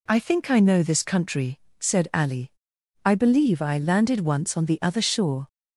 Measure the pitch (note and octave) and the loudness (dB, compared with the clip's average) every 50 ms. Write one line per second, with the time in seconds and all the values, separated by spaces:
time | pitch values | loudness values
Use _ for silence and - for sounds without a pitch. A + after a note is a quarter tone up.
0 | _ - G#3+ A#3 - - E4+ F4 - - C4+ A3+ G3 F#3+ F#3+ F3+ E3 D3+ D#3+ - | _ 0 -2 -2 0 0 -2 -2 0 2 4 4 6 6 4 4 2 2 0 -2
1 | - - - F#3 E3+ - - C#3+ C3 B2+ C#3 _ _ - _ _ - - - F#3 | -2 -2 -2 -2 -2 -2 -4 -4 -4 -4 -6 _ _ -20 _ _ -6 -2 0 0
2 | E3 E3+ - E3+ D3+ C3+ C3 B2+ B2 - _ _ _ _ _ _ _ _ _ _ | -2 0 -2 -2 -2 -2 -4 -6 -8 -12 _ _ _ _ _ _ _ _ _ _
3 | _ G3 G#3 G3 B3 A#3+ B3 C#4+ D4+ B3+ F3+ C#3 D3+ D3 D3 D3 D3 E3 F3+ G3+ | _ 0 2 4 4 2 4 4 2 2 0 0 -2 -4 -2 -2 0 0 2 2
4 | A3+ A3+ C4 G#3+ E3+ D3+ D3 C#3+ E3+ - - E3 E3 D#3 E3 - - F3+ F3 A3+ | 2 0 0 -2 0 -2 -2 -2 -4 -4 -2 -2 0 0 -2 -2 -2 -2 -2 -2
5 | G#3 - - - G3+ D3+ C3+ C3 C#3 _ _ _ _ _ _ | -4 -2 -2 -2 -2 -2 -2 -4 -8 _ _ _ _ _ _